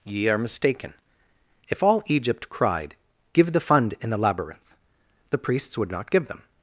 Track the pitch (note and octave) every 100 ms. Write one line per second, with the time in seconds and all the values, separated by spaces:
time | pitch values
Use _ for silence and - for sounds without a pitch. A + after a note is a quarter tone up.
0 | - G2+ G#2+ G#2+ A#2 - C#3 B2+ - -
1 | _ _ _ _ _ _ _ - G3 A3
2 | - D3+ A#2+ A#2 - - A#2 E2 D2 -
3 | _ _ _ - E3+ D#3+ - D3 A2+ -
4 | A2+ G#2+ G#2+ F2+ D#2 - _ _ _ _
5 | _ _ _ C#3 - B2 - - G2 F2+
6 | - F#3+ C3+ - _ _